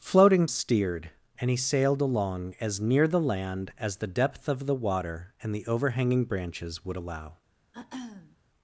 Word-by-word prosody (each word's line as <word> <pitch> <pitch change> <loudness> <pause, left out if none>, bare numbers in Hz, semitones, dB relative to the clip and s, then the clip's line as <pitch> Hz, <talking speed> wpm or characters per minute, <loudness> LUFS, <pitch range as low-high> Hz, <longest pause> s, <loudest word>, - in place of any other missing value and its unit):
Floating 190 -3 +7
Steered, 100 - -1 0.3
and 125 - -1
he 125 - +2
sailed 135 +2 +2
along 95 -8 -1
as 105 -3 -3
near 130 +8 +4
the 180 +2 +2
land 95 - -3
as 105 -4 -4
the 110 - -5
depth 130 - -1
of 140 -1 -2
the 140 - +2
water 95 -4 -4
and 110 -2 -4
the 105 - -6
overhanging 125 +1 +1
branches 90 -5 -6
would 90 0 -6
allow. 85 -2 -10
110 Hz, 155 wpm, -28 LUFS, 95-135 Hz, 0.3 s, Floating